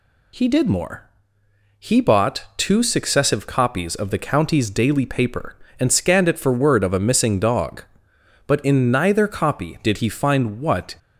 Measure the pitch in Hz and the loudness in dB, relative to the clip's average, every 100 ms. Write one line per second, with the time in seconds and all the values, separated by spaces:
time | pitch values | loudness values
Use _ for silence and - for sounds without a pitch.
0 | _ _ _ - 247 285 262 92 - - | _ _ _ -2 0 2 2 -2 -4 -14
1 | _ _ _ _ _ _ _ _ - 233 | _ _ _ _ _ _ _ _ 0 0
2 | 240 104 104 - - - - 208 240 - | 4 2 2 -4 -14 -8 0 2 2 -2
3 | - 143 135 110 - - 123 95 85 - | 0 0 0 -2 -4 -2 -2 -2 -8 -6
4 | 98 104 - 139 160 156 113 98 123 143 | -4 -4 -2 0 2 0 0 0 0 0
5 | 120 - 123 - - - - - 127 - | -2 -2 -2 -4 -12 -16 -20 -4 0 2
6 | - 185 175 - 139 123 147 120 95 92 | 2 2 2 0 0 2 2 2 2 0
7 | 104 127 117 98 110 120 73 - - _ | 0 2 2 0 0 0 -4 -10 -20 _
8 | _ _ _ _ - 143 139 139 120 131 | _ _ _ _ -2 0 2 2 2 2
9 | 180 208 208 - 156 - 85 - 113 101 | 2 2 0 0 -4 -2 -10 -4 -4 -2
10 | 113 - 143 139 117 104 156 92 - - | -4 -2 0 0 0 -4 -4 -4 -4 -20
11 | _ | _